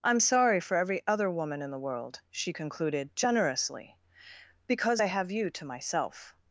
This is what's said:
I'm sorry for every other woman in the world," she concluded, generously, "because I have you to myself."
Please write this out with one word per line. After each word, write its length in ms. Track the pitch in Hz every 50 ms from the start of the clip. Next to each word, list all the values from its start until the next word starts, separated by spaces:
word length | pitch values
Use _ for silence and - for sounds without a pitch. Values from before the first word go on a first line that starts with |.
| -
I'm 160 | 240 240 240
sorry 420 | - - 254 254 254 240 208 180
for 160 | - - 190
every 260 | 170 180 185 196 175 _
other 240 | - 214 208 208 190
woman 320 | 175 165 160 151 143 143
in 80 | 143 139
the 80 | 139
world," 440 | 135 135 139 127 120 117 123 - - _ _
she 220 | - - - -
concluded, 640 | 123 - 156 147 - - 165 156 147 143 139 143 _
generously, 800 | - - 247 240 233 185 147 131 - - - 147 113 - - - _ _ _ _ - - - - - - - _ _ _
"because 360 | - 247 247 - 226 240 220
I 60 | 214
have 260 | 185 185 196 185 180
you 180 | 202 220 214 175
to 160 | - - 160
myself." 720 | 139 123 120 - - - 160 131 82 - - - - - _ _ _